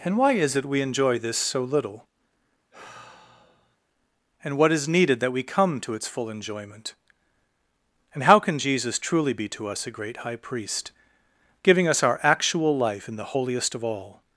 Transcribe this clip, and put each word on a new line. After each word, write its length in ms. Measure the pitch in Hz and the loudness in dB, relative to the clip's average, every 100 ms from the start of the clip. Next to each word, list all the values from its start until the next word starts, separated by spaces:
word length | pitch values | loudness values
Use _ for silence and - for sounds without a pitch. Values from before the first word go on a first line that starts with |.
And 140 | 180 214 | -2 2
why 140 | 269 | 2
is 240 | 233 147 | 4 2
it 100 | 139 | 0
we 160 | 139 139 | 0 -2
enjoy 380 | 135 127 135 120 | 0 2 2 2
this 180 | 113 113 | -2 -4
so 260 | - 135 | -2 -2
little? 420 | 127 147 113 107 _ _ _ _ _ _ _ - - - - - - _ _ _ _ _ _ _ _ _ _ _ | 0 0 -2 -12 _ _ _ _ _ _ _ -20 -20 -20 -20 -20 -20 _ _ _ _ _ _ _ _ _ _ _
And 140 | 151 143 | -6 4
what 140 | 156 | 4
is 160 | 156 143 | 4 2
needed 320 | 170 170 123 | 4 4 4
that 120 | 127 | 0
we 120 | 127 | -2
come 360 | 127 - 190 135 | -2 2 2 0
to 140 | 113 | -6
its 140 | 110 - | -8 -6
full 200 | - 113 | -6 -8
enjoyment? 680 | 107 104 104 104 104 - - _ _ _ _ _ _ _ _ _ _ _ | -8 -8 -10 -12 -14 -14 -16 _ _ _ _ _ _ _ _ _ _ _
And 100 | 151 | -2
how 160 | 135 208 | 6 6
can 180 | 202 147 | 4 -2
Jesus 400 | 135 135 120 - | 0 -2 -2 -6
truly 340 | - 165 147 | -2 0 0
be 160 | 110 104 | -2 -6
to 180 | - 104 | -6 -8
us 180 | 101 127 | -6 -8
a 60 | |
great 260 | 110 107 123 | -8 -10 -8
High 180 | 120 117 | -10 -10
Priest, 540 | - 123 98 - - _ _ _ _ _ _ _ | -8 -10 -6 -8 -10 _ _ _ _ _ _ _
giving 240 | - 180 170 | 4 4 4
us 160 | 147 | 4
our 160 | 131 117 | 2 4
actual 520 | 151 156 - 175 156 143 | 4 4 2 2 2 2
life 320 | 117 101 - | 0 -2 -8
in 60 | |
the 240 | 110 101 135 | -10 -4 -4
Holiest 380 | 127 123 - | -2 -2 -4
of 100 | 123 | -4
All 380 | 113 104 95 - _ | -6 -6 -10 -20 _